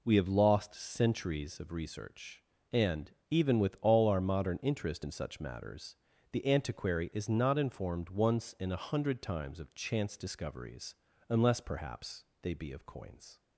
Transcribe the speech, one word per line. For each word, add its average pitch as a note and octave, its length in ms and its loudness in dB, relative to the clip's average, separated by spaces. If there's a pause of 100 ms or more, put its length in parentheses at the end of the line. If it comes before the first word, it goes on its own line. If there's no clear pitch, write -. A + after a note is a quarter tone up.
We A#2 120 6
have F#2 120 6
lost G#2 460 4
centuries E2 840 -2
of D#2 120 -10
research, - 720 -8 (280)
and, F2+ 420 0 (160)
even C#3+ 300 4
with G2 220 2
all A2+ 260 6
our F#2+ 140 4
modern F#2+ 420 0
interest B2+ 420 -2
in D2 80 -6
such - 300 -8
matters, A#1 560 -10 (340)
the - 160 -4
antiquary G#2 680 0
is G#2 160 -4
not B2+ 300 2
informed F2 500 -2
once A2 520 0
in F#2 100 -2
a F2+ 60 0
hundred C#3+ 460 -2
times D#2 360 -6
of D#2 160 -14
chance G#2 420 -4
discoveries, B1+ 760 -10 (340)
unless A#2 300 4
perhaps - 680 -10 (180)
they F2 120 -2
be D2+ 160 -8
of C2 160 -12
coins. - 540 -18 (160)